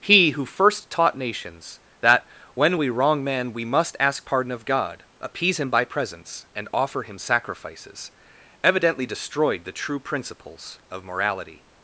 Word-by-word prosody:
He, 195 -6 +9
who 140 -1 -5
first 210 +6 +3
taught 165 0 +3
nations, 105 -10 -8 0.2
that, - - +6 0.3
when 155 +6 +3
we 145 -3 0
wrong 140 +4 +2
Man, 130 -3 -3
we 115 0 -7
must 160 +8 0
ask 140 0 +2
pardon 130 -1 -1
of 120 -3 -8
God, 135 +1 -2 0.2
appease 175 -1 -1
him 140 -3 -3
by 115 -2 +4
presents, - - -7
and - - -8
offer - - -1
him - - -14
sacrifices, - - -4 0.5
evidently 170 -7 +4
destroyed 150 +5 -2
the - - -9
true 145 -2 -5
principles 135 -1 -9
of 95 0 -11
Morality. 90 0 -4
140 Hz, 155 wpm, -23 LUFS, 125-165 Hz, 0.5 s, He